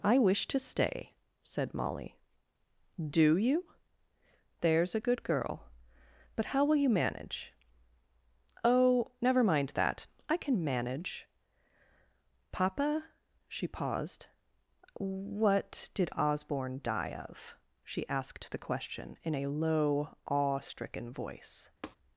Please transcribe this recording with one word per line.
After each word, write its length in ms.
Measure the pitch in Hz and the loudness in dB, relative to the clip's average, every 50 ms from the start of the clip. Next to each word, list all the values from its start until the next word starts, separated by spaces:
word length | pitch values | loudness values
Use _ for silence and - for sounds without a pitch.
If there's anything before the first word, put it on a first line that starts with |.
| - | 4
"I 140 | 196 233 | 4 4
wish 300 | 269 240 185 202 - - | 6 6 6 4 4 0
to 100 | - - | -2 -2
stay," 560 | 269 - - - - 120 - - - - - _ _ _ _ _ _ _ | -2 -2 0 0 0 0 0 0 -6 -10 -12 _ _ _ _ _ _ _
said 320 | - - - 135 - - | -6 -4 -4 -4 -2 -2
Molly. 420 | - - 71 - 73 65 - - _ _ _ _ _ _ _ _ _ _ _ _ _ _ _ _ - | -4 -2 -2 -4 -6 -8 -12 -14 _ _ _ _ _ _ _ _ _ _ _ _ _ _ _ _ -8
"Do 380 | 156 147 151 165 156 151 156 | -8 -2 4 4 6 6 6
you? 380 | 185 220 247 277 349 370 _ _ _ _ _ _ _ _ _ _ _ _ _ _ _ _ _ _ _ | 4 4 2 2 2 0 _ _ _ _ _ _ _ _ _ _ _ _ _ _ _ _ _ _ _
There's 340 | - 165 160 165 175 185 - | 2 4 4 4 2 2 0
a 100 | 220 - | -2 0
good 160 | 247 247 - | 0 0 0
girl. 500 | - - 160 131 - - - - - - - - - - - - - - - - - _ _ | 0 0 0 0 0 -2 -4 -6 -8 -18 -20 -20 -20 -20 -20 -20 -20 -20 -20 -20 -20 _ _
But 220 | - 214 - - | -4 -2 0 2
how 80 | 269 285 | 2 4
will 100 | 285 311 | 6 4
you 140 | 294 285 269 | 4 4 4
manage?" 640 | 220 175 131 110 - - - - - - - - _ _ _ _ _ _ _ _ _ _ _ _ _ _ _ _ _ _ _ _ _ - - | 4 4 2 2 -2 -4 -10 -8 -10 -10 -10 -14 _ _ _ _ _ _ _ _ _ _ _ _ _ _ _ _ _ _ _ _ _ 0 2
"Oh, 480 | 233 247 254 254 254 247 247 - - _ _ | 4 6 6 6 6 6 4 2 -2 _ _
never 220 | - 254 254 254 240 | 0 2 4 6 4
mind 300 | 208 165 147 139 135 - | 6 4 4 2 0 0
that. 320 | - 92 - - - - - _ _ _ | 0 0 0 0 -4 -10 -16 _ _ _
I 100 | - 320 | -2 -2
can 260 | 349 - 294 262 185 160 | -2 0 0 0 0 2
manage. 640 | 147 131 123 120 127 127 147 180 - - - - _ _ _ _ _ _ _ _ _ _ _ _ _ _ _ _ _ _ _ _ _ _ _ _ _ | 0 0 0 -2 -2 -4 -6 -6 -8 -10 -10 -16 _ _ _ _ _ _ _ _ _ _ _ _ _ _ _ _ _ _ _ _ _ _ _ _ _
Papa," 580 | - - 185 190 - - 285 302 302 320 - - _ _ _ _ _ _ _ | -2 0 0 0 0 0 0 0 0 -2 -4 -8 _ _ _ _ _ _ _
she 200 | _ - - - | _ -8 -6 -6
paused 580 | - - - 147 135 110 76 - 180 - - - _ _ _ _ _ _ _ _ _ _ _ - _ _ | -6 -4 -4 -4 -2 -2 -2 -4 -4 -8 -12 -14 _ _ _ _ _ _ _ _ _ _ _ -20 _ _
"what 920 | - 196 190 190 190 196 196 202 208 220 208 196 196 - - - - - - _ | -6 -6 -4 -4 -6 -6 -6 -2 2 2 4 4 2 0 -2 -8 -8 -8 -6 _
did 160 | - 180 - - | -2 -2 -2 0
Osborne 680 | - 143 151 147 151 - - 147 139 131 131 131 135 | 0 0 0 0 -2 -2 -4 -4 -2 -2 -4 -6 -4
die 300 | 131 117 110 104 78 - | -4 -2 -2 -2 -2 -4
of?" 480 | - - - - - - - - - _ _ _ _ _ _ | -6 -10 -10 -12 -14 -16 -16 -18 -20 _ _ _ _ _ _
She 260 | - - - - - | -8 -6 -6 -4 -2
asked 400 | 139 139 135 - - - - - | -4 -4 -4 -6 -10 -10 -10 -8
the 80 | - | -8
question 640 | 131 - - 127 127 - - - - - - - _ | -10 -4 -4 -4 -4 -4 -8 -10 -10 -10 -12 -14 _
in 140 | - 165 156 | -4 -4 -2
a 180 | 139 139 139 143 | -2 -2 -4 -2
low, 640 | 151 160 160 160 156 151 147 143 143 147 151 - _ _ | -2 0 2 2 2 2 2 2 0 -2 -4 -10 _ _
awe 360 | - 143 143 143 139 139 135 | -2 0 2 2 2 0 -2
stricken 500 | - - - - - - - - 120 120 | -4 -8 -10 -10 -10 -8 -8 -10 -8 -8
voice. 580 | 131 151 113 73 - - - - - - - - _ _ - - - _ _ _ _ | -8 -8 -8 -8 -8 -10 -12 -10 -10 -10 -12 -16 _ _ -16 -16 -16 _ _ _ _